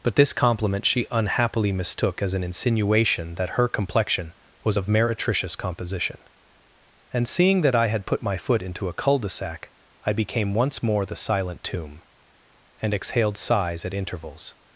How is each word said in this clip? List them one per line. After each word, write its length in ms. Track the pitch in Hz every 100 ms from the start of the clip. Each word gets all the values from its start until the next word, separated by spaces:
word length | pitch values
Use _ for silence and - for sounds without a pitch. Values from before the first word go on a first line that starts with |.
But 120 | 123
this 180 | - 143
compliment 520 | - 123 113 107 98
she 220 | - 127 120
unhappily 600 | 117 104 - 117 113 104
mistook 500 | 95 90 - 104 -
as 120 | 95
an 100 | 92
insinuation 920 | 90 - 123 113 104 107 113 - 82
that 160 | 85 92
her 160 | - 120
complexion 680 | - 98 113 107 - 85 - _ _
was 140 | 113
of 120 | 101 95
meretricious 680 | 107 117 117 - 104 -
composition, 600 | - 95 85 87 95 - - - _ _ _ _ _ _ _ _
and 160 | 123 120
seeing 340 | - 185 190
that 140 | 147
I 120 | 120 113
had 200 | 110 -
put 160 | 127
my 140 | 107
foot 280 | 92 - 117
into 260 | 92 87 95
a 40 |
cul 260 | - - 139
de 100 | 104
sac, 420 | - 90 82 - _ _ _
I 80 | -
became 420 | 104 107 117 101
once 280 | 101 135 -
more 220 | 113 104
the 120 | 95 104
silent 460 | - 98 92 82
tomb, 400 | - 90 76 76 _ _ _ _ _ _ _ _
and 120 | 107
exhaled 440 | 101 - 120 107 101
sighs 480 | - 110 87 85
at 100 | 95
intervals. 640 | 98 95 85 80 71 - - _